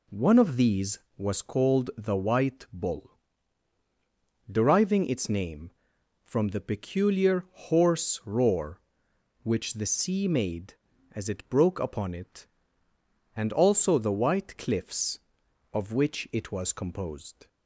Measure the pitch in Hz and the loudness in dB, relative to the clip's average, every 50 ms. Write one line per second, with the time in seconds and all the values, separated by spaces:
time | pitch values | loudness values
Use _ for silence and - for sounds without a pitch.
0 | _ _ 101 101 120 180 226 247 240 175 127 123 123 117 101 95 98 98 - - | _ _ -6 0 4 6 6 6 6 4 4 2 4 4 4 0 -2 -4 -6 -10
1 | _ _ _ - 98 101 98 - - - - 131 131 131 135 135 123 - - 113 | _ _ _ -6 -4 -2 -2 -2 -6 -4 0 0 2 4 2 2 0 -2 -8 -8
2 | 104 113 101 95 95 107 117 131 139 135 127 _ - _ - 87 95 90 80 - | -4 -2 -2 -2 0 0 0 2 0 0 -2 _ -20 _ -10 -6 -4 -4 -4 -6
3 | - - _ _ _ _ _ _ _ _ _ _ _ _ _ _ _ _ _ _ | -10 -20 _ _ _ _ _ _ _ _ _ _ _ _ _ _ _ _ _ _
4 | _ _ _ _ _ _ _ _ _ - 98 110 113 135 165 202 220 185 208 196 | _ _ _ _ _ _ _ _ _ -2 0 2 4 6 6 4 4 4 2 0
5 | - - 131 - - - 107 101 92 85 78 73 78 90 _ _ _ _ _ _ | 2 0 -2 -4 -2 -2 -2 -2 -2 -4 -8 -12 -14 -16 _ _ _ _ _ _
6 | _ _ _ _ _ - - 117 107 101 92 104 - - 104 - - - - 190 | _ _ _ _ _ -4 -2 -2 -2 0 -2 -6 -4 -4 -6 -6 -6 -6 -2 0
7 | 202 208 196 190 190 190 185 180 180 _ _ - - - 160 165 175 175 165 165 | 0 2 2 4 2 2 2 2 -4 _ _ -20 -4 0 4 4 4 4 2 0
8 | - - - - _ 104 101 120 127 113 95 85 76 76 87 _ _ _ _ _ | -2 -4 -6 -6 _ -4 0 2 4 4 2 2 -2 -8 -12 _ _ _ _ _
9 | _ _ _ _ _ _ _ _ _ 110 113 110 - - - 107 107 - - - | _ _ _ _ _ _ _ _ _ -2 -2 -2 -2 -6 -6 -4 -4 -2 -2 -2
10 | - - 185 196 196 190 165 131 104 87 85 85 92 - - _ _ _ _ _ | -2 -2 -2 -2 0 0 0 0 0 -2 -4 -8 -10 -14 -20 _ _ _ _ _
11 | _ _ - 110 95 107 104 - - _ 127 131 160 185 180 - 123 - - 110 | _ _ -10 -8 -6 -6 -6 -6 -6 _ 2 4 4 4 2 -2 -6 -6 -4 -6
12 | 101 92 87 87 92 _ _ - - _ _ _ _ _ _ _ _ _ _ _ | -6 -6 -8 -10 -12 _ _ -20 -20 _ _ _ _ _ _ _ _ _ _ _
13 | _ _ _ _ _ _ _ 113 110 110 - - 175 202 208 - - 196 170 131 | _ _ _ _ _ _ _ -4 -4 -2 2 4 4 4 4 4 2 2 2 2
14 | 107 107 101 101 117 139 180 196 - - - - - - 110 90 - - - - | 2 0 0 2 2 2 0 0 -4 -8 -18 -8 -2 -2 -2 -2 -2 -6 -6 -6
15 | - - - - _ _ _ _ _ _ _ _ _ _ - 107 98 98 110 131 | -4 -6 -6 -10 _ _ _ _ _ _ _ _ _ _ -6 -6 -4 -2 0 0
16 | 143 147 - - - - - 113 - - 107 92 92 - - - 101 90 85 - | 0 0 -2 -8 -10 -4 -6 -6 -4 -4 -6 -4 -4 -6 -6 -6 -8 -8 -6 -6
17 | 95 82 76 71 - - - _ - _ _ _ _ | -8 -8 -8 -10 -14 -18 -20 _ -20 _ _ _ _